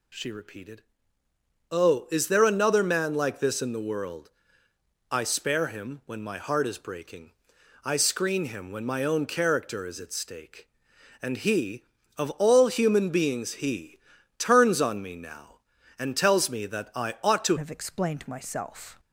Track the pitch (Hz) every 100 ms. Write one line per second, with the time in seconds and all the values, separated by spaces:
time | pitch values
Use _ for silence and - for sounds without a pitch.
0 | _ - 123 104 101 104 95 110 _ _
1 | _ _ _ _ _ _ _ 170 175 131
2 | - 160 - 196 220 202 214 208 190 170
3 | 156 147 143 - 135 - 127 113 107 104
4 | 95 82 - _ _ _ _ _ _ _
5 | _ 127 113 - 143 151 147 110 107 143
6 | - 110 107 95 - 147 127 101 - 87
7 | 82 90 80 _ _ _ _ _ 131 143
8 | - - 190 190 147 110 92 107 117 131
9 | 143 160 143 - 170 143 - 110 90 85
10 | 87 - - 85 78 - _ _ _ _
11 | - - 127 120 190 208 104 117 _ _
12 | _ - 147 - 208 247 254 - 226 208
13 | 190 175 151 123 110 - 143 107 80 _
14 | _ _ _ _ - 247 240 151 131 104
15 | 95 87 82 76 73 - _ _ _ -
16 | 135 131 202 196 - 117 101 104 107 127
17 | 117 - 202 214 202 156 151 147 - -
18 | 175 147 - 127 - - - - - -
19 | _